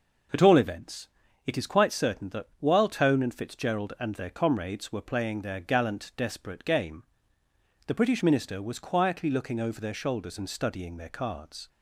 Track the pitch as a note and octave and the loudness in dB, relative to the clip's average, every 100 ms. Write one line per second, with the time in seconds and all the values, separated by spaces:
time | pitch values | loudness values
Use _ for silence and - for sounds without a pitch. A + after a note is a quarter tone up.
0 | _ _ _ - F#3+ E3 F#2 E2+ - - | _ _ _ 8 10 10 6 -6 -12 -16
1 | - _ _ _ - C3+ - G3 G#3 - | -16 _ _ _ -6 -6 0 4 4 2
2 | C3 G2 G2 G#2+ - _ C#3+ F#3 A3 - | -2 -2 -8 -10 -12 _ 2 4 2 2
3 | C#3 C3+ B2 - - - A#2+ G#2+ G#2 - | 4 4 2 -4 -10 -4 -2 -2 -6 -6
4 | A#2+ G#2 F2+ - E3 A2+ F2 G2 - G#2+ | -6 -6 -8 0 0 2 -2 -8 -6 -8
5 | - B2 A2+ G#2+ G2+ F#2+ F#2 B2+ A#2 G2+ | -4 -2 -2 -4 -6 -8 0 2 2 -4
6 | - - A#2 - - F2+ - D#3+ E2+ D#2 | -10 -6 -6 -6 -12 -10 0 0 0 -12
7 | _ _ _ _ _ _ _ _ - D3 | _ _ _ _ _ _ _ _ -8 0
8 | A#3+ B3 F3 C3+ - G2 G#2 A#2+ - F3+ | 0 2 4 2 0 -8 -8 -10 -2 0
9 | F#3 E3+ D#3+ C3 - A#2 A#2 A2 G#2+ G#2+ | 0 0 -2 -2 -2 -4 -4 -4 -8 -4
10 | C3+ B2 F2+ F#2+ F#2+ - A#2+ F#2+ F2 E2+ | -4 -4 -6 -10 -10 -4 -4 -4 -10 -10
11 | E2 - B2 D#2 D#2 - - _ | -14 -8 -8 -8 -14 -18 -18 _